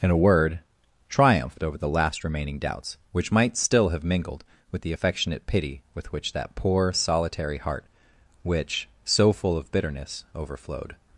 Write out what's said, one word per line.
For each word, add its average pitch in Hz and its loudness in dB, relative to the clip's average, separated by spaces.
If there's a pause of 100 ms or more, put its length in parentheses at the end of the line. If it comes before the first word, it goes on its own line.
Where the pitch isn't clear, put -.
In 92 4
a 87 6
word, 82 4 (500)
triumphed 101 4
over 78 -4
the 73 -4
last 78 0
remaining 73 -4
doubts, - -8 (140)
which 87 -2
might 113 2
still 110 2
have 80 -4
mingled 85 -4 (280)
with 90 -6
the 82 -4
affectionate - -2
pity 71 -2 (100)
with - -10
which - -6
that - -6
poor, 92 2
solitary 82 -2
heart, 69 -6 (580)
which, 85 -2 (140)
so 104 4
full 90 0
of 73 -6
bitterness, 76 -4 (120)
overflowed. 71 -10 (240)